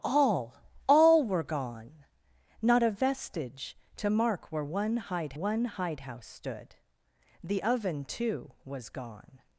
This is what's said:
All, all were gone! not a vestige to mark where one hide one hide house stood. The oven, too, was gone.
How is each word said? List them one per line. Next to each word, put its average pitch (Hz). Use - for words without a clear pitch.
All, 240
all 320
were 190
gone! 131
not 240
a 226
vestige 190
to 208
mark 220
where 151
one 202
hide 170
one 208
hide 175
house 127
stood. -
The 190
oven, 196
too, 143
was 135
gone. 123